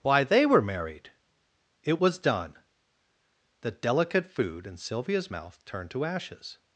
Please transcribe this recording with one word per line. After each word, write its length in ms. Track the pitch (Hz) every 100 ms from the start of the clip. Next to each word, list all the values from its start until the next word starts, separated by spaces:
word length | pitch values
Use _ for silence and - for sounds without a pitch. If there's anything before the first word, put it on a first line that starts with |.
Why, 220 | 139 139
they 220 | 131 226
were 160 | 294 233
married! 500 | 101 92 82 78 - _ _ _ _ _ _ _
It 180 | - 165
was 200 | 185 165
done! 360 | 147 104 82 - _ _ _ _ _ _ _ _ _ _
The 120 | 117
delicate 540 | 98 117 135 170 190 175
food 400 | - 98 82 98
in 100 | 90
Sylvia's 560 | - 113 127 98 87
mouth 340 | 85 82 _
turned 260 | - 98 87
to 120 | 127
ashes. 540 | 156 180 - - - - _